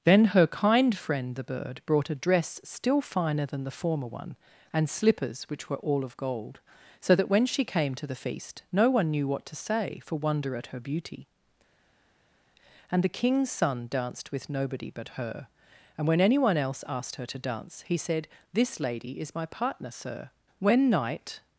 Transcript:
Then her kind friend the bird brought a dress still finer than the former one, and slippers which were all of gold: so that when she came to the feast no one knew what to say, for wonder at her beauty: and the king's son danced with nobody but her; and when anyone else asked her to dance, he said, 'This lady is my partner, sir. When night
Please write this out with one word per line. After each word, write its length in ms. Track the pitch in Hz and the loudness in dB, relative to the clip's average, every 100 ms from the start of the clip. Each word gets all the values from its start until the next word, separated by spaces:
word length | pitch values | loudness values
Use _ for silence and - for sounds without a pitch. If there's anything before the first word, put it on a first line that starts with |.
Then 220 | - 202 | 8 8
her 220 | 220 196 165 | 8 8 6
kind 500 | - 208 233 262 202 | 4 4 6 4 0
friend 380 | - 139 127 | -2 -4 -2
the 80 | 123 | -6
bird 380 | 127 127 127 127 | -6 -6 -6 -10
brought 240 | - 151 - | 2 2 2
a 60 | |
dress 440 | 143 180 180 160 - | -2 2 2 2 -10
still 380 | - - 247 285 | -16 -4 2 2
finer 440 | - 185 160 147 | 0 -2 0 0
than 200 | 143 139 | -2 -4
the 60 | 135 | -6
former 360 | - 170 156 123 | -4 -2 -2 -4
one, 280 | 117 - 127 _ - _ | -8 -10 -14 _ -20 _
and 160 | 156 156 | 0 0
slippers 540 | - 214 226 127 120 | 4 4 4 -2 -6
which 260 | - 147 - | -10 -10 -6
were 80 | 147 | -4
all 260 | 170 139 | 0 0
of 140 | 131 - | -2 -6
gold: 420 | 131 120 117 - _ - - - | -4 -4 -8 -16 _ -20 -20 -8
so 160 | - | 4
that 140 | 185 185 | 4 6
when 160 | 202 | 2
she 180 | 247 - | 2 0
came 300 | 240 180 143 | -2 0 0
to 140 | 127 135 | -2 -8
the 80 | |
feast 480 | 131 127 135 - - _ | -6 -6 -6 -10 -18 _
no 180 | 180 240 | 2 4
one 200 | 254 160 | 4 2
knew 180 | 151 139 | 0 0
what 160 | 139 | -2
to 140 | - 151 | -6 -14
say, 420 | - 226 175 - - | -4 -2 -2 -8 -8
for 120 | 151 | -2
wonder 380 | 151 151 139 123 | 0 0 -2 -6
at 120 | - | -8
her 120 | 127 | -10
beauty: 480 | 120 156 - - 135 _ _ _ _ _ _ _ _ _ _ _ _ _ _ - _ | -6 -6 -6 -16 -16 _ _ _ _ _ _ _ _ _ _ _ _ _ _ -20 _
and 140 | 180 | 2
the 120 | 180 - | 2 2
king's 360 | 247 269 269 | 2 2 0
son 340 | - 147 123 120 | 0 0 0 -2
danced 460 | 135 123 - - | -2 -2 -8 -8
with 180 | 135 - | -8 -4
nobody 400 | 139 135 127 - | -4 -2 -4 -8
but 200 | - 113 | -10 -10
her; 360 | - 117 110 - _ _ - _ - | -8 -6 -8 -12 _ _ -20 _ -2
and 120 | 151 | 2
when 120 | 160 | 4
anyone 380 | 196 277 247 160 | 4 4 4 2
else 260 | 135 131 - | 0 -4 -6
asked 260 | 127 - - | -6 -6 -10
her 100 | 123 | -10
to 120 | 131 | -6
dance, 440 | 131 113 - - | -4 -4 -8 -18
he 140 | - 175 | -4 -2
said, 300 | - 160 160 - _ | 0 -4 -4 -20 _
'This 280 | 196 247 - | 0 0 0
lady 400 | 135 117 123 147 | -4 -4 -8 -8
is 160 | 156 170 | -6 -6
my 100 | 160 | -8
partner, 460 | - 247 - 120 | -4 -4 -4 -12
sir. 400 | - 127 110 131 _ _ _ | -10 -8 -8 -12 _ _ _
When 320 | 196 247 269 | 4 4 6
night 500 | 175 117 147 - - _ | 4 2 -4 -8 -16 _